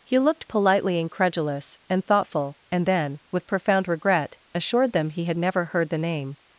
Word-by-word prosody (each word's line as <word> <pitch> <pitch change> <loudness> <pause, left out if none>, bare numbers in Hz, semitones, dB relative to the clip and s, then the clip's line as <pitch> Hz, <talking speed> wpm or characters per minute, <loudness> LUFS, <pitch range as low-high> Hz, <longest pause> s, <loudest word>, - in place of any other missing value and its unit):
He 255 0 +2
looked 310 +4 +1
politely 195 -4 +3
incredulous 165 -4 -1
and 185 0 0
thoughtful, 155 -9 +1
and 180 -1 +1
then, 155 -6 0
with 180 -1 -3
profound 190 0 +1
regret, 170 -2 +1 0.2
assured 240 +9 +2
them 160 -4 +1
he 170 +2 -5
had 170 -1 -2
never 180 +1 0
heard 165 -2 -1
the 165 - -1
name. 150 -4 -4
175 Hz, 175 wpm, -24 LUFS, 160-190 Hz, 0.2 s, politely